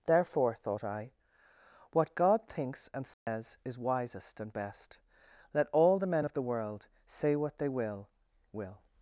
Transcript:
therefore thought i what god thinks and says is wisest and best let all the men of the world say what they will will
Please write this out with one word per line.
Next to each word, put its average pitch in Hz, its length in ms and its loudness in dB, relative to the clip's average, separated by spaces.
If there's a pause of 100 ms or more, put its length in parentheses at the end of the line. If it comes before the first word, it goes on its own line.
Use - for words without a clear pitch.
therefore 156 500 4
thought 104 280 -4
i 107 280 -8 (800)
what 160 240 0
god 196 320 4
thinks - 460 -6
and 135 120 -6
says - 580 -8
is 127 140 -8
wisest 123 600 -4
and 107 120 -8
best - 480 -8 (540)
let 147 200 2
all 180 260 6
the 190 80 -2
men 160 180 2
of 147 120 -4
the 139 80 0
world 113 460 -4 (180)
say 147 300 0
what 147 220 -4
they 143 120 -2
will 107 400 -4 (420)
will 95 360 -10 (140)